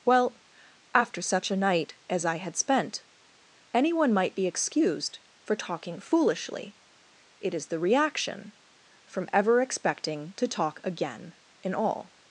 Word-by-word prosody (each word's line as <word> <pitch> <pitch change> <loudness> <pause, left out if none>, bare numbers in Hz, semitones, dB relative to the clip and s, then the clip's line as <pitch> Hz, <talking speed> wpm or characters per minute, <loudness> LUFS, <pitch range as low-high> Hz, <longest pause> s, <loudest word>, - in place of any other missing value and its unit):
Well, 250 0 +5 0.6
after 235 -7 +4
such 185 +2 0
a - - +1
night 190 -5 +1
as 180 -1 0
I 165 0 +1
had 170 -1 -9
spent 270 -1 +1 0.7
anyone 300 +1 +4
might 190 -2 +2
be 190 -1 0
excused 315 - +1 0.2
for 215 - 0
talking 175 -3 -7
foolishly. 330 0 0 0.6
It 190 - -3
is 165 -3 -4
the 165 - -4
reaction 210 - +1 0.5
from 190 -2 -6
ever 230 +5 +6
expecting 155 - -2
to 245 - +1
talk 160 -10 -2
again 185 -3 -6 0.3
in - - -3
all. - - -2
195 Hz, 135 wpm, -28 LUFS, 170-245 Hz, 0.7 s, ever